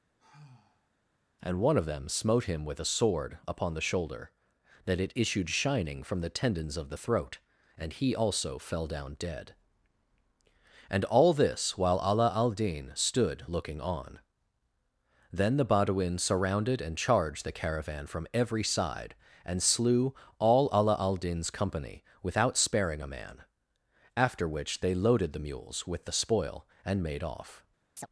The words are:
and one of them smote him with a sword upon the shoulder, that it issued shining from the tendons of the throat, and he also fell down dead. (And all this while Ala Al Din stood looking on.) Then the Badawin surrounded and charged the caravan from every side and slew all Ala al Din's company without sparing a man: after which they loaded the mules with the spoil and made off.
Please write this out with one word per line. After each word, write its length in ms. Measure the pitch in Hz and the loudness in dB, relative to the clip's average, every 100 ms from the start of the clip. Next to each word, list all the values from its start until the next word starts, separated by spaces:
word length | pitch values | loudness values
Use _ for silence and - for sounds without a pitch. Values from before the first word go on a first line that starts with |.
| _ _ _ 147 143 117 101 _ _ _ _ _ _ _ | _ _ _ -20 -20 -20 _ _ _ _ _ _ _ _
and 180 | 87 90 | -4 2
one 180 | 123 143 | 4 2
of 80 | 78 | 0
them 220 | 73 71 | -6 -4
smote 380 | - 107 120 - | -2 2 2 2
him 200 | 80 76 | -4 -4
with 140 | 71 | -4
a 60 | - | -4
sword 520 | - 113 82 65 - - | 2 2 2 -4 -10 -10
upon 260 | - 92 | -4 -4
the 80 | 78 | -2
shoulder, 500 | - 95 82 60 - _ _ _ _ - - | -2 -2 -2 -8 -14 _ _ _ _ -10 -2
that 140 | 90 | 0
it 140 | 95 - | 0 0
issued 340 | 110 104 82 | 0 0 -2
shining 540 | - 135 139 80 69 | 0 0 0 -2 -6
from 160 | - 92 | -6 -4
the 100 | 85 | -4
tendons 460 | - 131 85 78 73 | -2 0 0 -4 -6
of 140 | 71 | -8
the 80 | 76 | -8
throat, 420 | - 110 - - _ _ _ - | 0 0 0 -14 _ _ _ -10
and 160 | 80 | -10
he 220 | - 131 - | -2 -2 2
also 420 | 113 - 82 65 | 0 0 -4 -8
fell 280 | - 85 80 | -6 -4 -4
down 300 | 76 69 73 | -6 -8 -8
dead. 380 | 95 73 - - _ _ _ _ _ _ _ _ _ _ _ - - | -8 -8 -12 -20 _ _ _ _ _ _ _ _ _ _ _ -20 -2
(And 140 | 98 | -2
all 300 | - 120 170 | 4 6 6
this 440 | 147 101 62 - - | 6 2 2 -6 2
while 220 | 90 90 | 2 4
Ala 300 | 98 107 117 | 2 4 2
Al 180 | 95 120 | 2 0
Din 400 | 101 107 76 67 | 0 -2 -2 -8
stood 500 | - - 127 95 69 67 | -4 -2 2 0 -2 -4
looking 320 | 85 - 76 | -4 -4 -6
on.) 400 | 85 82 - - _ _ _ _ _ _ _ _ _ _ _ | -4 -4 -8 -18 _ _ _ _ _ _ _ _ _ _ _
Then 240 | 85 101 143 | 0 2 4
the 100 | 117 | 4
Badawin 540 | 104 101 95 90 87 | 4 4 2 0 0
surrounded 600 | - 92 95 101 107 127 | 0 2 2 2 0 -2
and 160 | 80 82 | -4 -4
charged 480 | - 113 78 76 | 2 4 2 -4
the 80 | 80 | -10
caravan 540 | - 85 78 76 73 73 | -4 -4 -2 -6 -8 -8
from 220 | 90 82 | -8 -4
every 300 | 117 120 110 | -2 0 0
side 540 | 104 - 87 57 57 - - - | -2 0 -2 -4 -12 -16 -20 -16
and 180 | - 90 | -4 0
slew 520 | - - 120 123 131 - - _ | 2 2 4 4 2 -4 -20 _
all 320 | 110 123 143 | 6 6 6
Ala 240 | 104 107 104 | 4 4 2
al 160 | 95 95 | 0 0
Din's 340 | 90 85 82 | -2 -2 -4
company 540 | - 95 80 62 - _ _ | -2 -2 -2 -8 -12 _ _
without 340 | 92 110 110 - | -2 2 2 2
sparing 460 | - 110 90 76 | 2 2 0 -2
a 60 | 69 | -6
man: 340 | 67 50 - - _ _ _ _ _ _ - | -10 -12 -16 -20 _ _ _ _ _ _ 0
after 320 | 127 - 85 | 0 2 -2
which 320 | 76 71 - | -2 -4 -2
they 140 | 92 | 0
loaded 380 | 92 107 120 82 | 4 4 4 2
the 100 | 78 | -2
mules 460 | 73 64 - - - | -6 -8 -8 -10 -6
with 160 | 85 | -6
the 80 | - | -4
spoil 560 | - - 110 69 - _ _ | -4 2 2 2 -8 _ _
and 180 | - 98 | -4 -2
made 220 | 80 73 | -2 -4
off. 420 | 78 58 - - _ _ _ - - | -6 -8 -14 -20 _ _ _ -16 -14